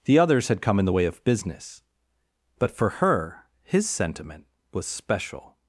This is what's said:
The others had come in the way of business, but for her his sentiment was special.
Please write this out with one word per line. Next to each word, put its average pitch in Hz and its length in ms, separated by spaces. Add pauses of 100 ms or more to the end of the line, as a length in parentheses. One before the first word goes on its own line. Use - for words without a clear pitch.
The 135 120
others 156 300
had 110 160
come 101 160
in 95 60
the 92 80
way 90 120
of 82 200
business, 98 580 (760)
but 117 120
for 107 200 (100)
her 101 500 (120)
his 208 260
sentiment 78 580 (260)
was 87 140
special. - 720 (120)